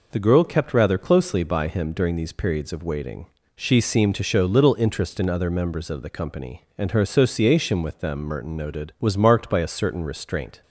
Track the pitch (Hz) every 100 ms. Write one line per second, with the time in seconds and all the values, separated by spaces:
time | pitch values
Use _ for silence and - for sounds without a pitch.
0 | _ 113 101 139 175 165 - 123 101 92
1 | - 180 180 95 80 82 78 87 80 82
2 | 87 85 80 - 98 78 71 78 82 73
3 | 64 50 - _ _ _ - 123 - 117
4 | 104 95 98 104 92 113 143 117 113 -
5 | 90 - 92 87 87 90 87 80 78 73
6 | 60 - 80 76 64 71 _ - 98 110
7 | 98 - 127 - 110 160 - 92 78 -
8 | 80 71 76 76 80 80 76 76 73 _
9 | 113 95 110 117 - 92 78 - 98 87
10 | 78 - - 82 55 - _